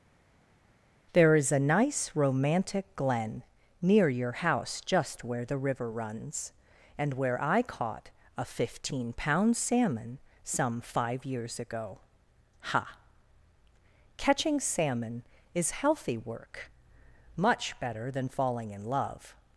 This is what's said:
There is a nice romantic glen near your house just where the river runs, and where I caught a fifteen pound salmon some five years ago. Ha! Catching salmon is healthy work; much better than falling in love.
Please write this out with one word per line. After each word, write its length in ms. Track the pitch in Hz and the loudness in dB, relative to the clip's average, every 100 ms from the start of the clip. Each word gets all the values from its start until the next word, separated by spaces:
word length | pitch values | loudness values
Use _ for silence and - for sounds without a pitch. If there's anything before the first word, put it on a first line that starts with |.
| _ _ _ _ _ _ _ _ _ _ _ | _ _ _ _ _ _ _ _ _ _ _
There 220 | 180 160 | 6 8
is 160 | 156 139 | 8 6
a 80 | 143 | 2
nice 520 | 139 170 285 - - | 4 4 4 0 -4
romantic 800 | 151 139 131 139 175 190 196 - | 2 2 4 2 2 0 -4 -6
glen 460 | - 135 120 110 127 - _ _ _ | -2 0 0 -2 -8 -14 _ _ _
near 280 | 175 214 170 | 6 6 6
your 240 | 123 123 | 2 -2
house 460 | 120 170 131 - - | -2 0 0 -2 -8
just 440 | - 180 139 - | 2 2 2 -8
where 200 | 120 120 | -6 -6
the 140 | 120 143 | -2 -2
river 340 | 135 127 120 | -2 -2 -4
runs, 640 | 113 110 113 131 - - _ _ - - - | -4 -6 -8 -8 -10 -10 _ _ -20 -18 -4
and 160 | 147 | -2
where 260 | 131 135 123 | 0 0 0
I 220 | 143 208 | 2 2
caught 480 | 247 - 117 - - _ - - | 0 -4 -6 -6 -16 _ -14 -10
a 60 | |
fifteen 680 | 123 - 123 - - 139 117 - | -8 -4 -4 -4 -6 -4 -6 -4
pound 400 | 151 151 220 233 | 0 2 4 2
salmon 640 | - 240 226 113 117 131 - _ | 2 2 2 0 -6 -14 -18 _
some 380 | - - 131 117 | -8 -2 -2 -2
five 420 | - 139 117 131 | -4 -2 -2 -4
years 360 | 135 127 113 - | -6 -6 -6 -10
ago. 400 | 117 113 110 - _ _ _ _ _ _ | -8 -8 -10 -14 _ _ _ _ _ _
Ha! 260 | - 127 - - _ _ _ - _ _ _ _ _ _ - - | -4 -2 -4 -18 _ _ _ -20 _ _ _ _ _ _ -20 -2
Catching 420 | - 277 320 294 | 2 2 2 0
salmon 640 | - - 151 120 113 117 - - _ | -2 0 0 0 -4 -8 -12 -20 _
is 260 | 175 165 - | -4 -2 0
healthy 380 | 285 311 - 113 | 0 0 -2 -6
work; 520 | 113 117 - - - - - - - - - - | -6 -12 -12 -16 -16 -20 -20 -20 -20 -20 -14 -2
much 420 | 208 - - - | 0 0 -4 -6
better 320 | 127 110 123 | -8 -6 -6
than 160 | 135 127 | -4 -4
falling 440 | - 131 120 110 | -2 -2 -2 -6
in 120 | 101 | -8
love. 540 | 107 135 110 - - - _ | -4 -2 -2 -6 -18 -20 _